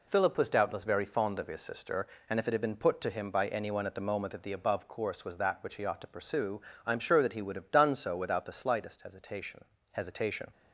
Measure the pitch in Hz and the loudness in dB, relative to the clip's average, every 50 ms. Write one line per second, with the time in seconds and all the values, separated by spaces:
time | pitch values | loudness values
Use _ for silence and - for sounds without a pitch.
0 | _ _ - 202 190 175 - - 139 - - 120 107 - 110 98 90 110 104 101 | _ _ 4 4 4 4 4 2 0 4 6 4 4 4 2 -4 0 2 2 2
1 | 101 104 - 117 110 104 101 95 87 - 78 - - - - - - - - 92 | 2 0 0 0 2 2 0 -2 -4 -6 -8 -10 -8 -8 -10 -10 -6 -4 -4 -4
2 | 98 - - - - _ 110 113 - 123 113 107 117 110 107 104 - 165 - - | -4 -6 -10 -20 -6 _ -2 0 0 0 0 0 0 -2 -4 4 4 4 4 4
3 | - 120 107 113 101 101 92 98 98 104 - 107 107 104 104 101 101 98 - - | -4 -4 -2 -2 -6 0 0 0 0 0 -2 -4 -4 -2 -2 -2 -2 -2 -4 -2
4 | 98 104 104 104 101 95 - 92 - 101 98 92 - 113 101 95 - - - - | -2 -2 0 0 -2 -4 -6 -8 -8 -8 -8 0 2 0 0 0 -2 -10 -8 -4
5 | 110 101 90 - - 98 87 87 101 95 92 - - - - - 101 98 87 - | -4 -4 -4 -6 -8 -10 -4 0 0 0 0 -2 -10 -12 -8 -4 -4 -4 -4 -6
6 | - - - 90 - - - 151 110 98 101 107 - - - - - 117 117 117 | -10 -14 -14 -14 -8 -4 -2 -2 -2 -2 -4 -8 -12 -16 -20 -8 -4 -4 -2 -2
7 | - - 175 156 135 113 110 110 101 95 92 95 90 _ - 147 151 147 135 - | 2 4 6 6 6 4 0 -4 -6 -6 -6 -8 -6 _ 6 6 6 6 4 0
8 | - 98 87 90 92 90 92 90 - - - - - 135 120 110 95 85 - - | -2 -4 -2 -2 0 0 0 -2 -2 -4 -12 -4 0 0 0 0 0 -8 -16 -14
9 | - 92 95 95 - - 107 98 87 - - - - _ _ _ _ _ _ 110 | -14 -16 -16 -16 -12 -10 -10 -8 -8 -10 -14 -14 -20 _ _ _ _ _ _ -6
10 | 95 90 - - 113 107 95 - - - - _ _ _ | -6 -6 -4 -2 -2 -2 -2 -4 -10 -12 -14 _ _ _